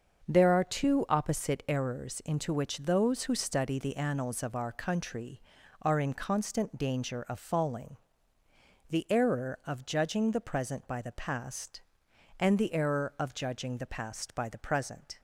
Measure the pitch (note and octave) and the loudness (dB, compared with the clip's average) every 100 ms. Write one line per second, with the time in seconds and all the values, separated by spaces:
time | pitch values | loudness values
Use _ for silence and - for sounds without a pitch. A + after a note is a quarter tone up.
0 | _ _ - E3 F3+ F3+ F3+ - C#4 C#4 | _ _ 4 8 8 6 4 2 4 4
1 | - D3+ - D3+ - C#3 - C#3+ C3 B2 | 4 2 2 0 0 -2 0 0 0 -2
2 | C3+ - - D3+ - D3 C#3 - C#3+ F#3 | -8 -8 -2 -2 0 0 -2 -2 2 4
3 | A3+ B3+ - A#3+ - C#3 C3 C3+ C#3 C#3 | 4 2 0 -2 0 0 0 0 -2 -2
4 | D3 C#3+ B2 A#2+ B2 B2 A#2+ - - F3 | -2 0 -2 -4 -4 -4 -6 -4 -2 -2
5 | - A#2+ A#2+ C3+ - - - - D#3 D3+ | -2 -8 -8 -14 -20 -20 -20 -4 0 2
6 | C#3 C3+ - G3+ - - G#3 - C#3 B2+ | 0 -2 -2 0 0 -2 -4 -2 -2 -2
7 | B2 B2 - B2 - E3+ D#3 A#2+ - C#3 | -2 -6 -6 -10 -2 0 0 -2 -10 -18
8 | _ _ _ _ _ _ _ _ - E3 | _ _ _ _ _ _ _ _ -4 -4
9 | - A3+ B3 C3 C3 B2+ - C3 C3+ D3+ | 2 2 4 2 -2 -8 -8 -8 -2 0
10 | D#3+ G#3+ A3 A3 - C#3+ B2+ C3+ - B2 | 0 2 2 0 -2 -2 -2 -6 -6 -6
11 | A#2+ - - B2+ C3+ - - - _ _ | -6 -8 -4 -4 -4 -10 -12 -16 _ _
12 | _ _ - - F#3+ G3+ A3 E3 D3 C#3+ | _ _ -20 0 2 4 2 2 2 2
13 | C#3+ - C#3 - C3 B2 C3 B2 B2+ - | -2 -4 -6 -2 -6 -4 -6 -6 -6 -8
14 | A2 - - - A#2 A2 - C#3+ B2+ - | -8 -8 -8 -6 -6 -8 -2 -2 -2 -12
15 | - - | -16 -18